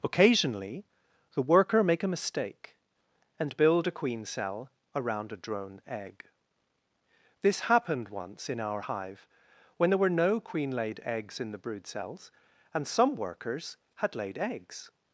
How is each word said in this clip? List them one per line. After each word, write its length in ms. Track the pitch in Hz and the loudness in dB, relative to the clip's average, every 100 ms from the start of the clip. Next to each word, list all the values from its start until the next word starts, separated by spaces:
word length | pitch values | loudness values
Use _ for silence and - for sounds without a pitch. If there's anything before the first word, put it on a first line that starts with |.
Occasionally 800 | - - 208 233 147 101 98 147 - _ _ _ _ | -2 6 6 6 0 -4 -8 -10 -14 _ _ _ _
the 60 | - | -4
worker 420 | 131 175 190 220 | 6 6 8 4
make 200 | 185 170 | 4 2
a 40 | 190 | 0
mistake 680 | 180 - - 104 - - _ _ _ _ _ _ _ | -4 -4 -4 -6 -10 -20 _ _ _ _ _ _ _
and 160 | 147 | -6
build 320 | - 156 170 170 | 4 6 6 2
a 40 | |
queen 340 | - 139 117 | -2 -4 -4
cell 440 | 107 - 98 101 127 _ _ | -6 -4 -4 -6 -10 _ _
around 360 | 143 120 107 107 | -4 -2 -2 -4
a 60 | 101 | -10
drone 420 | - 104 98 98 - | -6 -6 -6 -12 -10
egg. 360 | 113 98 98 - _ _ _ _ _ _ _ _ _ _ _ | -10 -10 -16 -20 _ _ _ _ _ _ _ _ _ _ _
This 200 | 202 202 | 0 0
happened 480 | - 233 185 139 104 | 2 2 4 -4 -4
once 400 | 101 90 101 - | -8 -10 -10 -8
in 100 | 120 | -4
our 220 | 107 104 | -2 -4
hive 460 | 101 107 95 98 _ _ _ _ _ _ | -4 -6 -6 -12 _ _ _ _ _ _
when 120 | 175 | 2
there 80 | 190 | 4
were 120 | 190 | 2
no 300 | 170 175 220 | 4 2 0
queen 320 | - 165 139 | -2 -4 -2
laid 280 | 127 110 104 - | -2 -4 -4 -4
eggs 340 | 117 104 - | -4 -6 -8
in 120 | 113 | -8
the 60 | 104 | -6
brood 280 | 117 104 - | -8 -8 -8
cells, 460 | 107 95 175 - _ _ _ _ | -8 -8 -12 -18 _ _ _ _
and 120 | 160 143 | -6 -2
some 300 | - 262 214 | 4 4 2
workers 600 | 95 85 120 139 - - _ - | -6 -6 -6 -6 -8 -18 _ -4
had 200 | 208 113 | -4 -2
laid 220 | 98 98 | -6 -4
eggs. 540 | 208 208 90 - - _ _ | -6 -6 -12 -18 -18 _ _